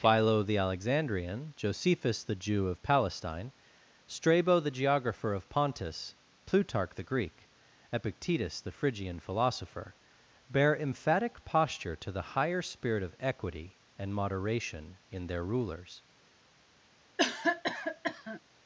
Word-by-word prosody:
Philo 110 -1 +7
the 105 +1 +1
Alexandrian, 105 - -1
Josephus 120 - +1
the 110 - -3
Jew 100 0 0
of 90 -1 -4
Palestine, 105 - +1 0.6
Strabo 175 +2 +5
the 150 -3 -1
geographer 130 -5 +1
of 100 -1 -4
Pontus, 140 - -2 0.3
Plutarch 195 +1 +2
the - - -7
Greek, - - -4 0.4
Epictetus 175 -3 -2
the - - -8
Phrygian 100 -11 -2
philosopher, - - -2 0.6
bear 145 +3 +6
emphatic 155 - 0
posture 150 - +1
to 85 - -9
the 95 0 -7
higher 175 +7 +2
spirit 110 -9 -2
of 90 - -8
equity 90 -9 -5 0.2
and 100 +1 -5
moderation 100 -4 -3
in 90 -2 -8
their 85 -1 -4
rulers. 95 -6 -4
110 Hz, 110 wpm, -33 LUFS, 95-145 Hz, 0.6 s, Philo